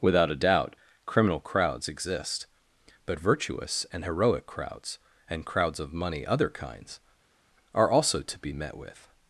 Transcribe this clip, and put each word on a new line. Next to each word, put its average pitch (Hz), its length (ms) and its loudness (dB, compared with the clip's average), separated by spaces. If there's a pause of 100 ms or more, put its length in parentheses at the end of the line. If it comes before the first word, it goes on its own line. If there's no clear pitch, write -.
Without 87 300 4
a 78 40 -2
doubt 85 400 2 (300)
criminal 98 340 4
crowds 82 480 -2
exist, - 600 -6 (580)
but 85 140 -4
virtuous 87 720 0
and 85 140 -6
heroic 85 420 2
crowds, - 540 -10 (280)
and 80 180 -6
crowds 85 340 0
of 73 120 -6
money 82 340 -4
other - 260 0
kinds, - 480 -12 (760)
are 110 160 6
also 143 320 4
to - 160 -12
be 73 140 -8
met 71 260 -8
with. - 320 -16 (220)